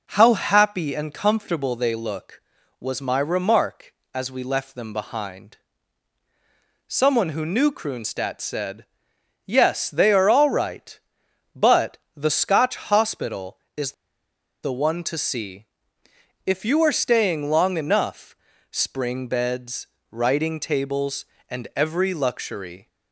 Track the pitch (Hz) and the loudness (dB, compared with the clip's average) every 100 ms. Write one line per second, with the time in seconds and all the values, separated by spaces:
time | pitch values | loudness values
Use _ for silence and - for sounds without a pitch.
0 | _ - 233 208 - 202 208 190 156 135 | _ 6 6 6 4 4 4 0 -4 -4
1 | 151 - 208 214 - 160 135 120 120 113 | -6 0 0 0 -2 -2 -2 0 -2 0
2 | 113 98 - - _ _ _ _ 127 127 | -4 -6 -10 -20 _ _ _ _ -8 -6
3 | 131 131 147 180 185 220 107 _ - _ | -2 0 0 0 2 2 2 _ -20 _
4 | _ 131 127 127 127 135 - - 113 107 | _ -8 -6 -6 -2 -2 -4 -10 -6 -6
5 | - 113 101 95 104 - _ _ _ _ | -6 -6 -6 -10 -20 -20 _ _ _ _
6 | _ _ _ _ _ _ _ _ _ - | _ _ _ _ _ _ _ _ _ 2
7 | 269 262 165 143 156 202 294 294 151 123 | 2 4 0 -2 -2 2 2 0 -6 -6
8 | 110 - 107 - - 113 98 104 - _ | -6 -4 -6 -6 -8 -6 -6 -8 -18 _
9 | _ _ _ _ - 240 190 113 - 143 | _ _ _ _ -2 2 2 2 -6 0
10 | 208 202 190 247 294 175 104 92 - - | 4 4 4 4 4 2 -2 -6 -16 -20
11 | _ _ _ _ _ 131 214 202 113 - | _ _ _ _ _ 2 4 4 2 -8
12 | _ - 147 - - 196 247 - - 208 | _ -4 -2 0 2 4 2 -2 2 2
13 | 220 - 120 104 95 _ _ - 139 _ | 2 -4 -6 -6 -8 _ _ -8 -8 _
14 | _ _ _ _ _ _ 139 127 151 170 | _ _ _ _ _ _ -4 0 0 0
15 | 170 165 - 120 101 95 _ _ _ _ | -6 -6 -4 -4 -6 -12 _ _ _ _
16 | _ _ _ _ - 190 208 302 320 - | _ _ _ _ -4 -2 0 2 2 0
17 | - 233 202 160 147 156 185 180 147 202 | 2 2 2 0 2 2 2 0 2 2
18 | 113 - - _ _ _ _ - - 135 | 0 -6 -20 _ _ _ _ -6 -6 -2
19 | 123 127 127 123 123 127 120 - - _ | -2 -4 -2 -2 0 -4 -6 -12 -14 _
20 | _ 113 123 147 160 160 - 143 135 139 | _ -2 2 2 0 -4 -2 -2 0 -2
21 | 139 - - _ _ 127 117 - 156 165 | -2 -6 -14 _ _ -10 -6 -2 -2 0
22 | 190 170 131 - - 107 92 90 - _ | -2 0 -2 -2 -10 -8 -8 -12 -18 _
23 | _ | _